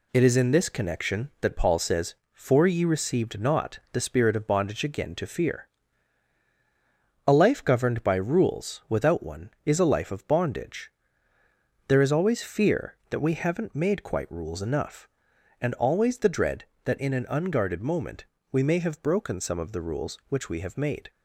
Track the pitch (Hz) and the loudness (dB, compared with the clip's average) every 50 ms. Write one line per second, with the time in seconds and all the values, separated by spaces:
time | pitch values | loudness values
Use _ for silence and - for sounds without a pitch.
0 | _ _ - 127 123 127 120 131 123 123 135 170 - - - - 107 85 80 - | _ _ 2 4 6 6 6 4 4 4 4 2 2 0 -6 -4 -4 -4 -4 -6
1 | - - 98 101 127 147 _ _ - 104 - - - 95 85 85 - - 95 85 | -4 -4 -4 -4 -4 -8 _ _ -4 -2 0 2 2 2 2 2 0 0 0 0
2 | 85 - - _ _ _ _ _ - - 131 143 165 190 180 170 170 165 160 151 | 0 -4 -10 _ _ _ _ _ 0 4 4 6 6 4 2 2 0 0 0 -2
3 | - - - 123 110 113 - 101 104 135 156 135 62 - - - _ _ - 123 | -2 -4 -2 -2 -2 -4 -6 -4 -2 0 0 0 -2 -6 -12 -18 _ _ -6 -6
4 | - - - 127 117 110 104 110 107 - 101 98 101 98 107 - - 147 147 - | -6 0 2 4 4 4 2 0 0 0 0 0 0 -2 -4 -6 -6 -6 -4 -6
5 | - - 85 - 95 - - - 170 139 - - - _ _ _ _ _ _ _ | -8 -6 -8 -10 -10 -8 -4 -2 -2 -2 -2 -6 -12 _ _ _ _ _ _ _
6 | _ _ _ _ _ _ _ _ _ _ _ _ _ _ _ _ _ _ _ _ | _ _ _ _ _ _ _ _ _ _ _ _ _ _ _ _ _ _ _ _
7 | _ _ _ _ _ - 143 147 180 233 285 - - - 127 117 127 123 120 110 | _ _ _ _ _ 4 6 8 6 6 4 2 2 0 2 2 2 -2 -2 0
8 | - 101 95 95 95 110 147 190 165 - - - - - - - _ _ 110 107 | 0 2 2 2 0 2 2 4 4 2 0 -4 -10 -12 -14 -14 _ _ -2 2
9 | - 151 170 - - 78 76 73 85 98 _ _ _ 147 151 170 185 156 101 76 | 2 2 2 2 -4 -10 -12 -12 -16 -18 _ _ _ -2 2 2 4 4 2 2
10 | 87 - 98 95 _ - 143 170 185 147 101 - 53 - - - - - _ _ | 0 -6 -8 -10 _ 0 0 2 2 -2 -4 -6 -10 -10 -14 -16 -18 -18 _ _
11 | _ _ _ _ _ _ _ _ _ _ _ _ _ _ _ _ _ - 135 135 | _ _ _ _ _ _ _ _ _ _ _ _ _ _ _ _ _ 2 4 4
12 | 139 135 147 156 180 214 240 - - - - - 208 170 95 - - - _ _ | 4 4 2 2 2 2 0 -2 -6 -8 -2 2 2 4 2 2 -2 -8 _ _
13 | _ _ - - 139 160 165 - - 175 175 - 226 196 _ 143 165 196 202 - | _ _ -6 -2 -2 -2 -2 -2 -2 -4 -2 -2 -8 -6 _ -2 -2 0 -2 -2
14 | _ - - 71 69 - - 85 80 78 82 92 98 113 139 147 - - - - | _ -6 -6 -6 -6 -6 -10 -8 -8 -8 -6 -6 -4 -2 -2 -2 -2 -6 -10 -20
15 | - _ _ _ _ _ _ _ _ _ _ _ - 120 123 - 120 127 160 196 | -20 _ _ _ _ _ _ _ _ _ _ _ -6 -6 -2 0 0 0 2 2
16 | 226 247 247 - - 202 160 - 90 73 67 - - _ _ _ _ - 123 - | 0 0 0 2 0 0 2 2 0 -2 -2 -6 -12 _ _ _ _ -4 -4 -2
17 | 135 139 135 127 120 - 123 147 180 185 156 123 101 92 90 85 107 143 175 170 | -2 -4 -4 -4 -4 -4 -4 -4 -4 -2 -2 -2 -2 -2 -4 -4 -4 -4 -4 -4
18 | 107 64 55 - - _ _ _ _ _ - 131 135 147 170 180 170 175 151 _ | -4 -8 -12 -14 -20 _ _ _ _ _ -2 0 2 2 0 0 0 -4 -6 _
19 | - 143 170 208 - - 104 87 - - 87 85 82 92 107 90 82 82 76 69 | -2 -2 -2 -2 -2 -4 -8 -6 -4 -6 -4 -4 -6 -6 -6 -6 -6 -4 -6 -6
20 | 69 - - - _ _ 139 131 - - 82 82 98 90 - - 143 147 - - | -6 -8 -10 -14 _ _ -6 -6 -4 -6 -6 -6 -6 -8 -6 -4 -4 -4 -6 -8
21 | - - _ _ | -12 -18 _ _